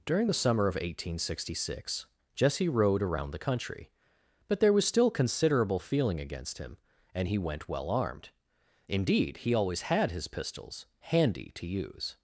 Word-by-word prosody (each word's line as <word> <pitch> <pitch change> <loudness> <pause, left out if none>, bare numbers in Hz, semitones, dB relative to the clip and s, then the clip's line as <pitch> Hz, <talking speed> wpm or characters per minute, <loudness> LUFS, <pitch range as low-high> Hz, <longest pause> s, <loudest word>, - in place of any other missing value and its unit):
During 200 +9 +2
the 195 - +2
summer 115 -8 +3
of 95 - -1
eighteen 85 0 -5
sixty 85 - -3
six - - -5 0.3
Jesse 145 +7 +3
rode 105 -6 +3
around 80 -7 -2
the - - -10
country, 125 -4 -4 0.6
but 205 -1 -1
there 210 -1 +8
was 200 -2 +5
still 235 -1 +5
considerable 120 -6 +2
feeling 115 - -1
against 70 -2 -8
him, - - -12 0.4
and 90 0 -2
he 105 - 0
went 80 -6 -5
well - - -5
armed. - - -2 0.6
Indeed, 95 -1 +1
he 120 +1 0
always 95 -6 +1
had - - +2
his - - -6
pistols - - -8
"handy 160 - +1
to 85 - -9
use." 95 +1 -5
105 Hz, 165 wpm, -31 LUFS, 90-145 Hz, 0.6 s, there